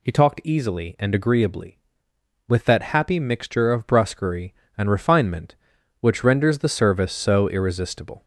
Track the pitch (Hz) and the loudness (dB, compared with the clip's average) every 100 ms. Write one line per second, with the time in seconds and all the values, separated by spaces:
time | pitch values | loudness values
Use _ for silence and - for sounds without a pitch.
0 | - 143 147 - 156 156 117 87 85 - | -2 4 4 2 -4 -2 -2 -6 -8 -6
1 | 101 101 117 120 104 87 87 _ _ _ | -2 0 2 2 2 -2 -14 _ _ _
2 | _ _ _ _ - 120 - 113 - 156 | _ _ _ _ -2 0 2 0 2 -2
3 | 156 175 131 120 - 113 117 120 - 117 | 0 -2 -2 -4 -4 -2 0 0 2 2
4 | 107 - 95 87 90 _ _ - 101 101 | 2 -4 -6 -4 -10 _ _ -4 0 0
5 | - 165 104 85 82 _ _ _ _ _ | 4 2 2 -4 -10 _ _ _ _ _
6 | 117 - 123 135 156 147 156 - 107 95 | 0 2 2 2 0 0 -4 2 2 2
7 | 92 - - 101 101 95 95 87 90 - | -2 -2 0 2 2 -2 -2 -4 -8 -10
8 | 85 - | -16 -18